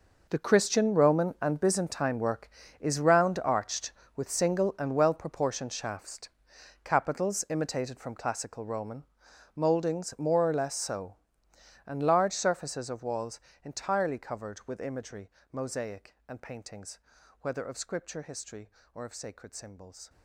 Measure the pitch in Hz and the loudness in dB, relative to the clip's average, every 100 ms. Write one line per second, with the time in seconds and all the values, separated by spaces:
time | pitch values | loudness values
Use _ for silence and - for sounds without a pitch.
0 | _ _ _ 156 - 202 - 220 220 185 | _ _ _ -4 6 6 6 2 4 8
1 | 147 160 175 - 147 151 185 190 175 - | 8 6 0 -2 -2 2 2 2 -2 -2
2 | 135 123 113 113 - - - - 151 143 | -2 2 0 -2 -8 -20 -20 -6 -2 2
3 | 151 170 180 180 - 117 - - - _ | 6 8 6 2 2 2 0 -8 -8 _
4 | - - 139 - 175 180 196 - 139 135 | -12 -8 -4 0 2 4 0 0 -2 4
5 | 156 160 156 - 139 - 123 - 117 101 | 4 4 -8 0 0 0 -8 -6 -6 -8
6 | - - - _ _ - - _ - 147 | -12 -16 -18 _ _ -20 -20 _ 2 2
7 | - 147 190 202 - 156 151 139 127 131 | 2 -2 -2 -2 -2 -2 -2 -2 -4 -8
8 | 127 113 123 113 117 - 110 110 107 123 | -12 -6 -4 -4 -8 -10 -6 -6 -6 -10
9 | - _ - - - - 156 165 165 170 | -14 _ -20 -20 -16 0 2 4 2 -2
10 | 180 - 151 170 170 151 139 - - 104 | -6 -4 4 4 4 2 -2 -4 -4 -6
11 | 92 - _ _ _ _ - - - 139 | -6 -14 _ _ _ _ -20 -20 -10 -2
12 | 147 170 196 - 190 175 147 139 123 120 | 4 4 4 2 0 0 -4 -8 -8 -6
13 | 120 117 113 - _ _ 143 - - 196 | -4 -4 -4 -10 _ _ -12 -8 0 2
14 | 180 127 - 113 107 104 - 127 127 131 | 2 -2 -6 -8 -8 -10 -10 -8 -6 -6
15 | 117 107 98 _ _ 131 131 131 113 98 | -10 -14 -16 _ _ -8 -6 -4 -6 -10
16 | - _ - 127 - 120 107 104 95 - | -16 _ -16 -16 -12 -14 -14 -16 -16 -18
17 | _ _ _ _ 139 131 113 127 - 180 | _ _ _ _ -6 -6 -8 -10 -6 -8
18 | - 160 147 135 - 107 107 _ _ 113 | -6 -12 -10 -12 -12 -14 -16 _ _ -12
19 | 120 - 113 - 107 - 107 95 92 - | -12 -10 -14 -14 -16 -14 -16 -16 -18 -18
20 | - _ | -20 _